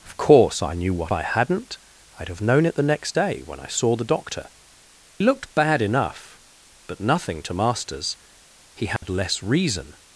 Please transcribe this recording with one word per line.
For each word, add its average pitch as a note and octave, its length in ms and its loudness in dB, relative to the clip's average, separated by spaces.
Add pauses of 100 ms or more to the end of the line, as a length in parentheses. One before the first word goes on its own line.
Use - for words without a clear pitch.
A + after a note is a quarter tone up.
Of - 140 -16
course B2 460 6
I D#2+ 100 -4
knew F2 200 -2
what E2+ 200 -2
I E2 100 0
hadn't E3+ 560 -2 (400)
I'd D#2+ 120 -10
have F2+ 120 -8
known C3 240 4
it E3 100 0
the C#3+ 80 0
next D3 320 -2
day E3 320 -2
when C#2 160 -12
I - 60 -14
saw A#2 300 0
the A#2+ 80 -4
doctor. - 440 -4 (720)
Looked C4 340 0
bad D3+ 280 2
enough, G#2+ 580 -2 (480)
but - 120 -10
nothing F#2+ 440 -2
to F2 100 -8
Masters. G#2+ 640 -2 (580)
He - 120 -4
had - 240 -6
less F#2+ 320 -4
reason! G#2 540 -2 (200)